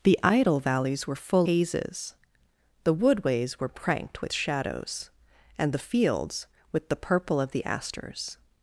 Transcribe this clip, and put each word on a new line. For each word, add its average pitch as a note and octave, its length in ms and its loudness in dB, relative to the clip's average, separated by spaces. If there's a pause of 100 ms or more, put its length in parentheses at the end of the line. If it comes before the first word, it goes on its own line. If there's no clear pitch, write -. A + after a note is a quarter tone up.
The G3 200 8
idle G3 360 4
valleys C3 460 -2
were C3+ 100 -6
full F3+ 320 2
hazes. - 680 -2 (680)
The D#3+ 120 4
woodways D3+ 680 2
were C3 80 -2
pranked - 520 -4
with - 120 -6
shadows - 800 -4 (460)
and D3+ 160 0
the C#3 120 -4
fields B2+ 640 0 (260)
with - 160 -2
the D3 80 0
purple F3+ 440 0
of C3+ 120 -2
the - 120 -2
asters. - 760 -8 (240)